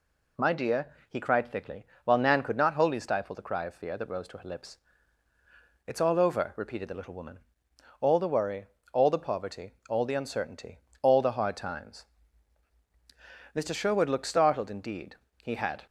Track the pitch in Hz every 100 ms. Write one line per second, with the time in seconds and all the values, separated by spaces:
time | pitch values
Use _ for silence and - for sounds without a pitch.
0 | _ _ _ - 143 165 120 123 151 -
1 | _ 123 - 123 120 101 - 98 - _
2 | - 120 131 139 131 110 156 151 160 127
3 | - 101 - 98 - 95 85 - 87 95
4 | 110 92 87 101 92 87 - - _ _
5 | _ _ _ _ _ - _ _ - 123
6 | 165 170 180 131 92 - 104 113 92 92
7 | 95 90 80 92 _ _ _ _ - _
8 | 135 170 185 131 101 101 101 _ _ 127
9 | 139 170 151 98 95 - 95 _ - 113
10 | 123 139 131 113 82 - - - _ _
11 | 135 131 127 120 104 95 95 78 53 -
12 | - _ _ _ _ _ _ _ _ _
13 | _ _ - - - 156 156 156 202 208
14 | 147 135 - 170 156 135 101 101 113 98
15 | - - _ _ - 113 107 73 -